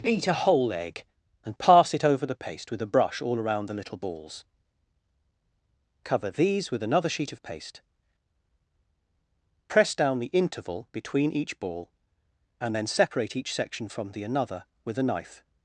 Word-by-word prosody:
Beat 225 -5 +1
a 180 - +5
whole 130 - +3
egg 85 -1 -7 0.4
and 110 - -10
pass 175 -3 +8
it 155 0 -2
over 145 -1 +4
the 130 -2 -5
paste - - -11
with - - -6
a - - -3
brush - - +2
all 120 0 -1
around 110 -2 -2
the 105 - -8
little 105 +1 -9
balls. 85 -5 -10 1.6
Cover - - -2
these 200 -1 +1
with 120 -2 -3
another 165 +11 +2
sheet 150 -3 -3
of - - -16
paste, - - -12 1.9
press 215 -1 +5
down 135 -5 +1
the 120 - -6
interval 170 - -1
between 140 +6 -1
each 150 0 -4
ball, 85 -2 -8 0.7
and 120 -2 -3
then 110 0 -2
separate 110 +1 +1
each 130 - -4
section 115 - -4
from 100 -1 -9
the 105 - -9
another 105 -5 -3 0.2
with 115 +2 -7
a - - +1
knife. 130 -2 -3
120 Hz, 165 wpm, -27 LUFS, 105-150 Hz, 1.9 s, pass